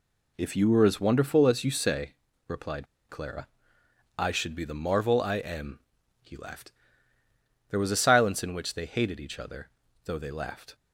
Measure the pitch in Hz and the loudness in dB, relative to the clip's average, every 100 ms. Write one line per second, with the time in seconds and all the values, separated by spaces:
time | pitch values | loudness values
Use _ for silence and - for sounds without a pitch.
0 | _ _ _ - 90 95 104 113 107 98 | _ _ _ -8 -4 2 4 6 6 6
1 | 98 123 139 156 139 123 139 - 107 71 | 2 2 4 6 6 4 -2 -2 -2 -2
2 | 71 _ _ _ - 85 - 73 - _ | -6 _ _ _ -12 -10 -8 -8 -10 _
3 | _ - 73 - - _ _ _ _ _ | _ -12 -10 -10 -14 _ _ _ _ _
4 | _ - 87 - 85 78 71 76 82 98 | _ -4 -2 -2 -6 -6 -8 -4 0 2
5 | 110 120 101 104 - 82 73 73 _ _ | 4 2 2 -4 -4 -8 -10 -14 _ _
6 | _ _ _ - - - - _ _ _ | _ _ _ -16 -16 -16 -20 _ _ _
7 | _ _ _ _ _ _ _ 101 98 101 | _ _ _ _ _ _ _ -2 0 2
8 | - 123 110 95 90 90 - - 85 - | 6 6 6 0 -6 -6 -8 -8 -6 -2
9 | 113 73 69 - - - - _ _ _ | -2 -4 -10 -12 -12 -12 -16 _ _ _
10 | - 80 73 76 69 - - - _ | -8 -6 -6 -6 -8 -10 -20 -20 _